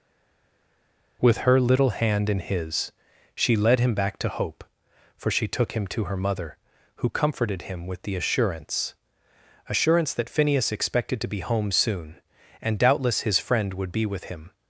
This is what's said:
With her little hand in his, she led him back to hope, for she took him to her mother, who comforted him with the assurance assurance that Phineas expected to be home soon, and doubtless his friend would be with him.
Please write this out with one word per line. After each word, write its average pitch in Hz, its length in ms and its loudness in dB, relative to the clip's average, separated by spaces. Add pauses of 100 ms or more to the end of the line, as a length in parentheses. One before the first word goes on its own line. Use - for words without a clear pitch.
(1200)
With 120 160 6
her 131 220 4
little 127 300 4
hand 104 400 0
in 98 80 2
his, 85 540 -4 (420)
she - 200 2
led 113 240 4
him 120 160 2
back 98 240 -2
to 110 100 -4
hope, - 360 -6 (520)
for - 140 -2
she - 160 -2
took - 260 -2
him 104 160 -2
to 107 160 -2
her 92 120 -2
mother, 92 400 -4 (400)
who - 140 0
comforted 110 520 -2
him 87 240 -8
with 92 160 -8
the 98 140 -4
assurance 85 800 -2 (720)
assurance 160 440 2
that - 160 -4
Phineas 147 440 2
expected - 480 -2
to 104 80 -4
be 101 120 -4
home 107 300 0
soon, 87 460 -2 (440)
and 110 160 -2
doubtless 123 440 2
his 104 180 0
friend 104 360 0
would 92 180 -4
be 110 120 0
with 101 200 -4
him. 85 260 -12 (180)